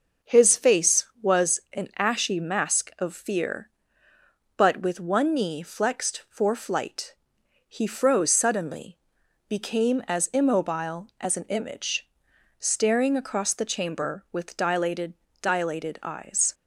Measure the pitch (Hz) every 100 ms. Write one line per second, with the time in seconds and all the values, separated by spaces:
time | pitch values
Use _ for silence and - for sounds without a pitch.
0 | _ _ _ 240 233 - 254 185 170 -
1 | - _ 214 185 175 - _ - 190 -
2 | 208 226 - 180 165 196 165 - - -
3 | 175 - - 190 160 - 220 _ _ _
4 | _ _ _ _ _ - 190 - 180 180
5 | 175 202 302 302 180 151 170 - 214 247
6 | - - _ - 208 233 - 170 - -
7 | - _ _ _ _ _ _ - 214 -
8 | 262 247 160 - 226 220 160 151 - -
9 | _ _ _ _ _ 208 - 220 233 262
10 | - 175 - 262 277 202 175 160 165 170
11 | 208 _ 185 - - 214 - - - -
12 | - _ _ _ _ _ - - 220 233
13 | 262 277 - 208 196 - 220 - 175 156
14 | 151 156 _ 175 170 - 175 180 170 175
15 | 170 - _ _ 190 180 170 156 156 -
16 | 170 156 - - - -